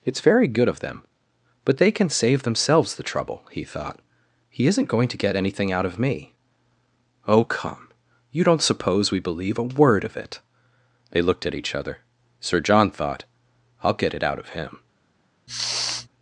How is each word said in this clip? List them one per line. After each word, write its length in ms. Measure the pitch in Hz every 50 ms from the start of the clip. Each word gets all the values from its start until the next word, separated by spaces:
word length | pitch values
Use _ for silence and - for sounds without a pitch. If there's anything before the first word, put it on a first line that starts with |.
| _
"It's 160 | - 131 -
very 280 | - 151 208 247 247
good 200 | 143 107 110 123
of 120 | 104 78 -
them. 240 | - 67 62 - - _ _ _ _ _ _ _ _ _ _ _ _
But 140 | - 135
they 140 | - 185 214
can 180 | 214 - 202 151
save 340 | - - - 117 135 131 -
themselves 520 | 120 110 - - - 151 165 123 - -
the 80 | - -
trouble." 420 | - - 71 64 - - - _ -
He 120 | - - 76
thought: 360 | - - 78 76 - - - _ _ _ _ _ _ _ _ _ _
"He 160 | _ - 120
isn't 200 | 151 208 269 262
going 220 | - - 110 123 117
to 140 | - 101 -
get 120 | 101 92
anything 380 | 98 95 98 - - 101 95 92
out 120 | 92 92
of 140 | 92 85 92
me." 360 | 120 139 113 76 71 - _ _ _ _ _ _ _ _ _ _ _ _ _ _ _ _ _ _ _
"Oh, 160 | - 107 110
come, 480 | 120 - - - - - - - - _ _ _ _ _ _ _ _ _
you 120 | - 156 175
don't 180 | 180 165 151
suppose 520 | - - 110 - - - 90 101 101 -
we 100 | 104 92
believe 360 | 82 92 82 82 92 98 110
a 160 | - 117 123 131
word 300 | 139 151 135 110 95 -
of 140 | 110 -
it." 240 | - - - - - _ _ _ _ _ _ _ _ _ _ _ _ _ _
They 100 | - 87
looked 260 | 87 87 90 - -
at 80 | 80 71
each 200 | 71 - - -
other. 260 | 71 69 - 65 - _ _ _ _ _ _ _ _
Sir 180 | - - - 87
John 320 | 76 101 104 107 107 95
thought: 320 | - - 76 71 67 - - _ _ _ _ _ _ _ _ _ _ _ -
"I'll 80 | 95 104
get 200 | - 101 80 -
it 100 | 73 -
out 160 | 73 71 -
of 100 | - -
him." 320 | - 82 80 - - - _ _ _ _ _ _ _ _ _ _ _ _ _ - - - - - - - - - - - - _ _ _